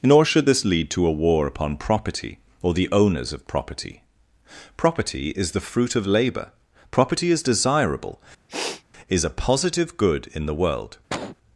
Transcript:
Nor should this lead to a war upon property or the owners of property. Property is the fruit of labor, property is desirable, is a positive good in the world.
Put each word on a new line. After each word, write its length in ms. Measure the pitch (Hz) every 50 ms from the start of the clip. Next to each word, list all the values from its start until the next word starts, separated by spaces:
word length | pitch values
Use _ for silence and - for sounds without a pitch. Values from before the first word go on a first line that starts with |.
| -
Nor 220 | 127 143 151 156
should 220 | - - 160 143
this 200 | 139 131 - -
lead 260 | 104 90 82 78 73
to 140 | - 92 87
a 80 | 82
war 360 | 78 76 80 82 82 78 73 71
upon 280 | - - 76 76 73
property 600 | - - - 107 107 - 98 - - - - - _ _ _ _ _
or 100 | - 90
the 160 | 85 87 92 -
owners 400 | 95 101 104 101 87 67 60 -
of 160 | 73 67 _ -
property. 560 | - 71 - - 67 - - 50 - - _ _ _ _ _ _ _ _ _ _ - - - - _
Property 540 | - - 165 165 - - - - 67 69 76
is 220 | - - 95 85
the 120 | - 101 -
fruit 320 | - - 120 123 123 -
of 100 | 123 98
labor, 460 | 98 98 110 127 127 - - - - _ _ _ _ _ _ _ _
property 400 | - - 131 - 170 - 175 175
is 100 | 170 160
desirable, 800 | - 131 117 - - 127 139 156 131 85 69 - - - - _ _ - - _ _ _ - - - - - - _ _ _ - -
is 160 | _ 95 92 80
a 60 | 82
positive 680 | - - - - 127 139 - 180 - 175 170 160 - -
good 300 | 104 92 76 67 - - -
in 140 | 80 76
the 100 | 76 76
world. 400 | 76 90 82 69 57 52 - - _ _ _ - - - - - _ _ _ _